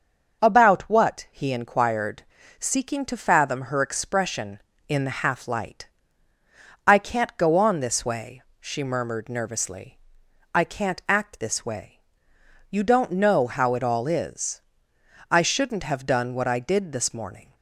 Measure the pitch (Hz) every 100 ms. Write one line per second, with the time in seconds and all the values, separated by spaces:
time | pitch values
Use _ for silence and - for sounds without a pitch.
0 | _ _ _ _ 220 208 226 180 - 220
1 | 190 - - - 139 120 120 131 120 110
2 | 104 110 _ _ - _ - 269 254 285
3 | 269 233 - 170 139 127 127 139 135 -
4 | - 196 180 - 104 101 _ _ - 143
5 | 135 120 143 127 - 117 98 - - _
6 | _ _ _ _ _ _ - - - 202
7 | - 240 233 - 165 170 220 175 123 -
8 | 123 117 113 127 _ _ - - 135 127
9 | 117 113 104 120 110 113 - 92 104 _
10 | - - _ _ _ 175 170 - 196 170
11 | - 202 208 - 110 - 117 104 - _
12 | _ _ _ _ _ - - 196 208 247
13 | - 180 208 180 120 135 127 123 120 117
14 | 127 165 80 62 - - _ _ _ _
15 | _ - - 170 165 - 269 196 143 135
16 | 131 123 123 123 127 123 123 196 185 131
17 | - 117 98 107 - _